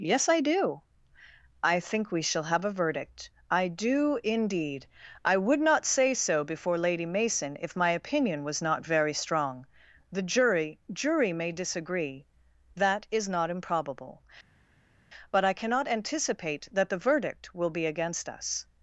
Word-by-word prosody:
"Yes, 245 - +3
I 330 -1 +5
do. 310 +7 +1 0.8
I 175 +1 +4
think 215 +4 -3
we 170 -2 -1
shall 160 +1 0
have 170 +4 +2
a 205 - -1
verdict; 155 - -4 0.2
I 185 +1 +3
do, 255 +10 +1
indeed. 185 - -1 0.4
I 190 - +5
would 255 +11 +3
not 310 -1 +5
say 260 -1 +4
so 155 -10 +2
before 170 +3 -2
Lady 170 -1 0
Mason 170 -6 0
if 170 - -8
my 175 -1 +3
opinion 170 - -1
was 150 +2 -3
not 160 0 0
very 155 -2 +3
strong. 140 -5 -2 0.5
The 195 +1 -3
jury 175 -6 +2
jury 270 - +1
may 165 +1 -3
disagree. 170 -5 -4 0.5
That 200 +2 +2
is 220 -3 0
not 170 -2 0
improbable. 160 -7 -5 1.1
But 195 -1 +4
I 190 0 +4
cannot 245 +7 -1
anticipate 220 - -2
that 195 -1 +1
the 195 - -1
verdict 270 - 0
will 175 -1 -1
be 165 -1 -2
against 165 +1 -3
us." - - -4
175 Hz, 155 wpm, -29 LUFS, 160-225 Hz, 1.1 s, I